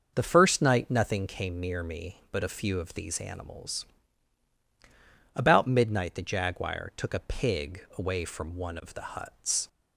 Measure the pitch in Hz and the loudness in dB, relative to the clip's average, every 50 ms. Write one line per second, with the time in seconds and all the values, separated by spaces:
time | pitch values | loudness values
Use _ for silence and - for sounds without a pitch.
0 | _ _ _ - 120 - - 170 185 185 - - 151 135 127 120 - - 127 117 | _ _ _ -2 -2 6 8 8 8 8 6 4 4 6 4 4 2 2 2 2
1 | 104 - 110 101 98 - - - 101 92 87 87 90 90 90 87 85 80 82 80 | 2 2 0 -4 -4 -6 -6 -6 -6 -4 -4 -4 -4 -4 -4 -4 -4 -6 -8 -8
2 | 85 87 - - _ _ - 101 92 82 - - - 101 95 90 82 - - - | -10 -12 -14 -16 _ _ -4 -4 -4 -4 -6 -4 -2 -2 0 -2 -4 -4 -8 -10
3 | 87 87 - - 98 95 92 87 - 82 85 85 - - - - - - _ _ | -8 -6 -6 -6 -6 -8 -10 -12 -12 -14 -14 -12 -10 -8 -8 -8 -8 -10 _ _
4 | _ _ _ _ _ _ _ _ _ _ _ _ _ _ _ _ - - - - | _ _ _ _ _ _ _ _ _ _ _ _ _ _ _ _ -20 -20 -20 -20
5 | - - - _ _ _ _ - 123 156 170 190 - 131 127 123 120 110 104 101 | -20 -20 -20 _ _ _ _ 2 6 8 8 8 6 6 4 4 4 4 2 0
6 | 90 87 - - 90 - - 95 90 90 90 - 85 82 82 82 85 85 _ - | 0 -2 -4 -6 -6 -2 -2 0 0 0 -2 -2 -6 -6 -6 -6 -8 -10 _ -6
7 | - - - 92 - - - - - 123 95 78 71 73 90 - - _ - - | -4 -4 -4 -4 -4 -4 -4 0 0 0 0 0 -4 -6 -10 -14 -16 _ -10 -4
8 | 90 92 92 90 82 - - - 82 80 87 90 90 87 85 80 - - - - | -2 -2 -2 -2 -2 -4 -6 -8 -8 -8 -6 -6 -6 -6 -6 -10 -12 -12 -14 -12
9 | - - - - - - - _ _ - - - - - _ _ _ _ _ | -12 -10 -10 -10 -10 -10 -14 _ _ -2 -2 -2 -4 -6 _ _ _ _ _